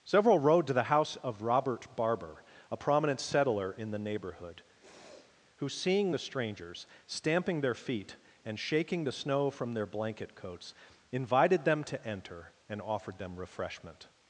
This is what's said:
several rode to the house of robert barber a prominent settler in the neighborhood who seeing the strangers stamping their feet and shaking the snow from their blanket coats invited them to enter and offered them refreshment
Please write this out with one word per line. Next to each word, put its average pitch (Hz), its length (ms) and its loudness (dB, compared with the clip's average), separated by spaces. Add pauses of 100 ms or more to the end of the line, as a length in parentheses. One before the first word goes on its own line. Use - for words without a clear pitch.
several 208 360 6
rode 151 260 6
to 131 80 0
the 120 160 4
house 151 280 4
of 107 260 -6
robert 123 520 0
barber 107 480 -2 (280)
a 113 60 -4
prominent 147 420 2
settler 110 520 2
in 110 200 -8
the 104 80 -4
neighborhood 92 640 -8 (920)
who 143 120 -4
seeing 185 460 0
the 131 60 0
strangers 101 680 -6 (180)
stamping 170 560 0
their 127 140 2
feet - 420 -6 (260)
and 107 160 -8
shaking 160 460 -2
the 131 80 -2
snow 139 400 0
from 120 220 -6
their 107 120 -2
blanket 107 480 -6
coats - 400 -14 (380)
invited 135 540 4
them 151 180 2
to 139 240 -8
enter 90 460 -10 (160)
and 104 120 -6
offered 101 360 -6
them 90 180 -8
refreshment 90 720 -10 (220)